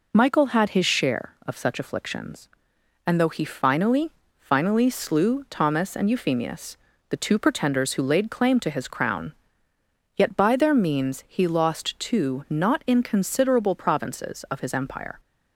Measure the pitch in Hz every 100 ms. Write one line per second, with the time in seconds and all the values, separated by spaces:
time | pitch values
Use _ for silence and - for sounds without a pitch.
0 | _ 214 262 302 269 233 208 190 175 -
1 | 139 117 - _ - - 127 - - 98
2 | - 57 - - - _ _ _ _ _
3 | - 175 165 - 156 - 135 143 208 262
4 | 320 _ _ _ _ 135 180 220 254 -
5 | - 156 202 269 277 - 151 156 190 -
6 | 202 247 - 123 73 - - - _ _
7 | _ - - 214 311 - 147 135 135 -
8 | 135 160 220 - 247 254 165 143 - -
9 | 120 92 82 - _ _ _ _ _ _
10 | _ - 196 196 202 262 302 285 175 143
11 | 131 131 _ - 180 165 160 160 - -
12 | - 220 135 131 - 151 190 311 - 247
13 | 240 208 190 - 262 254 208 180 - 151
14 | - - - - - 147 131 135 131 -
15 | - - _ _ _